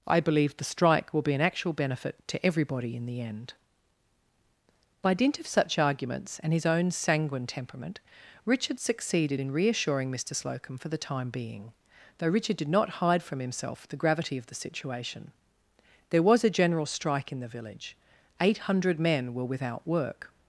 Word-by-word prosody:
I -, -, +6 dB
believe 150 Hz, -3 st, +2 dB
the -, -, -7 dB
strike 160 Hz, +3 st, +3 dB
will 155 Hz, -, +2 dB
be 145 Hz, -1 st, +1 dB
an 140 Hz, -, 0 dB
actual 175 Hz, 0 st, +2 dB
benefit 140 Hz, -4 st, -4 dB
to -, -, -5 dB
everybody 135 Hz, -9 st, 0 dB
in 120 Hz, 0 st, -7 dB
the 120 Hz, 0 st, -6 dB
end." 115 Hz, +1 st, -9 dB, 1.5 s
By 190 Hz, -1 st, +5 dB
dint 270 Hz, -, +2 dB
of 330 Hz, -, -12 dB
such -, -, +2 dB
arguments 140 Hz, -4 st, -1 dB
and 160 Hz, +1 st, 0 dB
his 165 Hz, 0 st, +1 dB
own 170 Hz, +2 st, +3 dB
sanguine 155 Hz, -6 st, +1 dB
temperament, 140 Hz, -, -9 dB, 0.5 s
Richard 255 Hz, +2 st, +1 dB
succeeded 165 Hz, -12 st, 0 dB
in 135 Hz, 0 st, -4 dB
reassuring 155 Hz, -, +1 dB
Mister 125 Hz, -2 st, -5 dB
Slocum 95 Hz, -, -5 dB
for 150 Hz, +6 st, -10 dB
the 160 Hz, -, -3 dB
time 130 Hz, -4 st, -5 dB
being, 115 Hz, -3 st, -9 dB, 0.5 s
though 165 Hz, -, -2 dB
Richard 215 Hz, +4 st, +1 dB
did 155 Hz, -, -4 dB
not 200 Hz, +6 st, +2 dB
hide 175 Hz, 0 st, +4 dB
from 145 Hz, -5 st, -8 dB
himself 125 Hz, -1 st, -7 dB
the 145 Hz, -, -10 dB
gravity 155 Hz, -2 st, +1 dB
of 125 Hz, -, -10 dB
the -, -, -15 dB
situation. 120 Hz, -3 st, -7 dB, 0.8 s
There 165 Hz, -1 st, +5 dB
was 230 Hz, +4 st, +7 dB
a 225 Hz, -, +6 dB
general 170 Hz, -5 st, +3 dB
strike 140 Hz, -2 st, -2 dB
in 135 Hz, -, -7 dB
the 125 Hz, -, -8 dB
village. 115 Hz, -3 st, -12 dB, 0.4 s
Eight 205 Hz, +4 st, +5 dB
hundred 185 Hz, -5 st, +1 dB
men 150 Hz, -7 st, +1 dB
were 125 Hz, +1 st, -4 dB
without 130 Hz, -2 st, -5 dB
work. 165 Hz, -5 st, -3 dB
150 Hz, 175 wpm, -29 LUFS, 130-175 Hz, 1.5 s, was